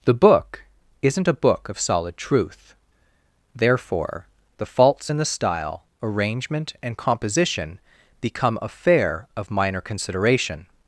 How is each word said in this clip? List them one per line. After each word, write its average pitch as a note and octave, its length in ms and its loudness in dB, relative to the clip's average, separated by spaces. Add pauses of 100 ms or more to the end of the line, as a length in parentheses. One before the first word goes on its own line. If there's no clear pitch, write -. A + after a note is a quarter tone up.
The B2 100 6
book F3 500 4 (380)
isn't D#3 240 0
a E3+ 60 2
book - 360 0
of G2+ 100 -12
solid E2+ 380 -4
truth; - 560 -4 (800)
therefore, A2+ 720 -2 (320)
the G#2 80 -6
faults - 480 2
in D3+ 80 -2
the D3+ 80 -2
style, E2 600 -4 (180)
arrangement A2+ 800 -4
and A#2 160 -8
composition, G#2+ 840 -2 (400)
become A#2 400 -2
affair G#2 760 0
of G#2+ 160 -8
minor G2 280 0
consideration. F#2+ 840 -2 (220)